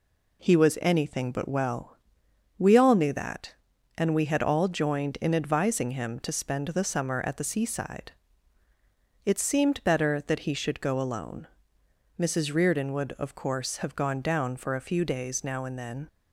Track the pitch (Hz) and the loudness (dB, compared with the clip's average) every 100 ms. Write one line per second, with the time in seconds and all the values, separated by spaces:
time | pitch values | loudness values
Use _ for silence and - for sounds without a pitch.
0 | _ _ _ _ - 170 156 - 170 170 | _ _ _ _ 4 8 6 4 2 2
1 | 143 135 127 - - 135 131 120 - _ | 0 -4 -4 -4 -4 -2 -2 -4 -10 _
2 | _ _ _ _ _ - 190 233 262 214 | _ _ _ _ _ 2 8 8 8 6
3 | 147 - - - - _ _ _ _ - | 4 0 -6 -8 -14 _ _ _ _ -2
4 | 165 156 147 151 - 151 190 175 147 143 | 0 2 2 0 2 2 0 0 0 0
5 | 143 - 160 165 147 151 202 233 120 135 | -4 -2 0 0 0 0 0 0 -4 -4
6 | 117 117 - - - 139 139 175 190 151 | -6 -6 -6 -6 -4 -4 -2 -2 -2 -2
7 | 131 127 - - - 214 226 - - - | -2 -4 -4 -6 -6 -4 -4 -4 -8 -10
8 | - _ _ _ _ _ _ _ _ _ | -16 _ _ _ _ _ _ _ _ _
9 | _ _ - 196 - 285 285 277 - 160 | _ _ -2 0 0 2 2 2 2 4
10 | 151 147 - 156 - 143 - 139 143 131 | 2 0 -2 -2 -2 -4 -4 -2 -2 -2
11 | 131 113 67 - - _ _ _ _ _ | -2 -6 -8 -12 -16 _ _ _ _ _
12 | _ - 170 175 147 151 180 147 135 139 | _ -4 -2 0 0 2 2 2 0 -2
13 | 135 - 139 - 139 131 123 - 151 - | -4 -6 -8 -6 -4 -2 -4 -6 -6 -4
14 | 139 135 131 160 127 127 - 131 - 175 | -2 -2 -2 -2 -2 -4 -6 -6 -2 -2
15 | 160 131 127 127 139 131 131 127 120 127 | -2 -4 -4 -6 -6 -6 -6 -8 -8 -8
16 | 151 _ _ | -12 _ _